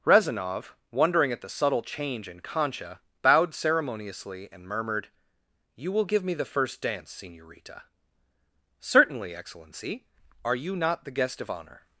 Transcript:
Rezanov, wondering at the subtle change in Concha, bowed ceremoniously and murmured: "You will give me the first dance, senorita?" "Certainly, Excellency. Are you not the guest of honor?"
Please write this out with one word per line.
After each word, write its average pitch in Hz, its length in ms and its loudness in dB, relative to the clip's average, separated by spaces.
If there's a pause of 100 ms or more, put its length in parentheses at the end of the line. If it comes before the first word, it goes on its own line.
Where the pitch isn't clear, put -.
Rezanov, 120 640 4 (200)
wondering 151 400 4
at 117 100 -4
the - 80 -12
subtle 139 340 0
change 135 440 -6
in 90 120 -14
Concha, 127 600 -4 (220)
bowed 160 320 6
ceremoniously 107 960 -2
and 90 160 -16
murmured: 107 420 -2 (680)
"You 147 160 -6
will 208 140 2
give 202 180 0
me 185 100 -2
the 143 120 -2
first - 360 -2
dance, 104 300 -6
senorita?" 82 720 -16 (960)
"Certainly, 117 560 4
Excellency. 87 720 -10 (360)
Are 123 120 0
you 160 200 -4
not 170 300 -2
the 135 60 -10
guest 127 280 0
of 107 120 -6
honor?" 85 320 -10 (160)